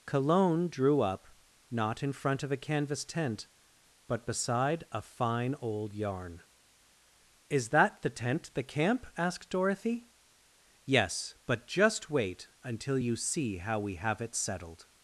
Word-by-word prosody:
Cologne 165 +4 +4
drew 140 -2 +4
up, 95 -4 -1 0.4
not 110 +2 -2
in 140 - 0
front 135 +1 -1
of 145 - -4
a 140 - +1
canvas 145 0 -2
tent, 140 -10 -3 0.6
but - - -3
beside 135 +7 +1
a 110 - -4
fine 120 +4 -1
old 110 -6 -5
yarn. 95 -5 -6 1.1
"Is 135 -6 +1
that - - +6
the - - 0
tent 125 +8 -3
the 140 - -2
camp?" 170 - +1
asked 175 +1 -2
Dorothy. 200 +5 0 0.7
"Yes, - - +3
but - - -1
just 215 +2 +4
wait 110 - -1
until 130 +2 -2
you 120 -2 +1
see 115 - -1
how 110 +4 -2
we 100 -2 -4
have 110 +3 -1
it 115 0 -7
settled. 85 -3 -3
130 Hz, 145 wpm, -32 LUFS, 110-160 Hz, 1.1 s, that